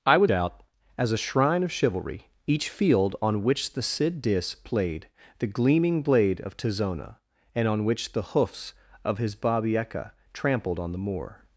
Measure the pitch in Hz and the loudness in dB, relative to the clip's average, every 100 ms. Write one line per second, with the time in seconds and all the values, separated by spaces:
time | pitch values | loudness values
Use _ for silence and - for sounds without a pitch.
0 | - 156 202 92 87 - _ _ _ - | 6 4 6 4 0 -4 _ _ _ -4
1 | 123 110 - 135 139 175 180 - 131 92 | 0 0 0 2 2 2 -2 0 0 0
2 | - 95 _ _ - 151 - - 196 107 | -6 -10 _ _ -2 -2 -2 0 2 4
3 | 98 92 110 107 107 139 - - - - | 2 0 0 0 0 0 -4 -6 -6 -2
4 | 156 175 120 95 - - - 110 90 80 | -2 0 0 0 -2 -12 -4 -2 -2 -4
5 | - _ - _ 113 98 123 160 170 165 | -10 _ -20 _ -4 2 4 4 2 0
6 | 143 127 101 90 - - 117 101 98 82 | 2 4 4 0 -6 -6 -6 -2 -4 -4
7 | 95 - _ _ _ 120 113 107 107 113 | -10 -16 _ _ _ -2 0 0 0 -2
8 | - 113 104 156 113 - - - _ - | -4 -6 -2 0 0 -4 -16 -18 _ -8
9 | - 104 113 104 117 113 110 110 113 - | -4 -2 -4 -2 -2 0 0 -2 -2 -8
10 | - _ _ - 143 135 95 87 85 87 | -10 _ _ -4 0 0 -2 -4 -4 -4
11 | 101 92 58 - _ | -4 -6 -8 -14 _